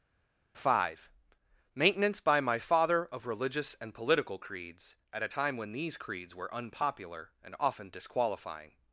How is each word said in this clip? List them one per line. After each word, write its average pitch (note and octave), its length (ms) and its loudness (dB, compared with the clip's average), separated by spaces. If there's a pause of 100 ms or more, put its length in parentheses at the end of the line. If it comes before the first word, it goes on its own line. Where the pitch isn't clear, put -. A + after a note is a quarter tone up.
(560)
Five, F#2 540 2 (640)
"Maintenance G3+ 480 4
by D3 180 6
my A#2+ 180 2
father E3 480 4
of B2 200 -8
religious B2+ 480 -2
and A2+ 200 -12
political A#2 440 0
creeds F2 580 -14 (160)
at A2 100 -4
a G#2+ 60 -2
time C#3 300 -2
when G#2+ 160 -6
these D3+ 260 -6
creeds F#2 360 -10
were F2+ 200 -8
unpopular G2+ 800 -6 (100)
and F#2 160 -14
often A2+ 320 -2
disqualifying." F#2 840 -6 (160)